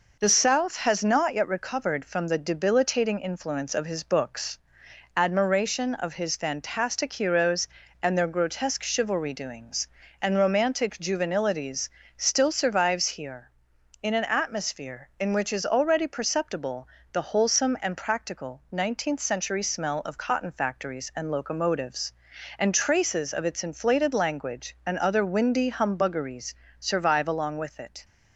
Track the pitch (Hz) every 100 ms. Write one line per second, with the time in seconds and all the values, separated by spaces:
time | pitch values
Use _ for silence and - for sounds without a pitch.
0 | _ _ 208 - 254 277 359 - 247 208
1 | 214 247 330 269 202 185 - 262 190 147
2 | - 180 170 160 151 160 190 240 262 247
3 | 226 208 185 180 160 143 143 - 156 160
4 | - 175 123 - - - _ _ - -
5 | - - 180 185 196 190 226 - 254 247
6 | 170 156 170 - 160 147 - 220 240 -
7 | 277 - 196 175 170 175 - - - _
8 | 180 180 170 175 170 - 269 - - -
9 | 220 185 151 135 135 117 113 - - -
10 | - _ 196 196 196 196 240 254 226 -
11 | 175 190 175 190 214 165 135 131 - -
12 | - - - - 285 - 262 202 175 180
13 | - - 143 127 123 _ _ _ _ -
14 | 214 226 220 233 220 220 - - 135 127
15 | - _ 196 202 202 202 - 240 302 320
16 | 320 - - 311 311 160 139 127 127 -
17 | _ 180 - 214 226 - 262 254 190 180
18 | - 226 - 185 131 127 _ 180 196 240
19 | - 285 - 196 - 196 202 - 156 151
20 | - - - 254 180 - 131 127 139 131
21 | - - 160 147 143 160 170 156 127 -
22 | - _ _ - - - 202 185 - 330
23 | 359 170 147 160 165 - 170 151 226 269
24 | 302 247 165 151 135 123 - - - 180
25 | 180 214 196 196 240 247 254 - 214 185
26 | 190 170 135 123 - - - - - 190
27 | 170 151 151 160 151 151 156 - 123 -
28 | - _ _